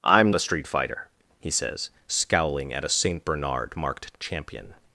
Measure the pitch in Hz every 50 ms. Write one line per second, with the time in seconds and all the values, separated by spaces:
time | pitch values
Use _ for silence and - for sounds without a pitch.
0 | - - 92 107 110 104 101 98 - - 90 78 71 - - 73 65 - - -
1 | - _ _ _ _ _ _ _ - 80 - - - - - - - - _ _
2 | _ - - - - - 104 85 80 76 71 71 69 67 60 67 - - - -
3 | - 98 85 80 _ - 78 73 69 69 65 64 58 - - 87 76 69 65 -
4 | - - _ _ - - - 78 73 - - 53 50 101 92 - _ _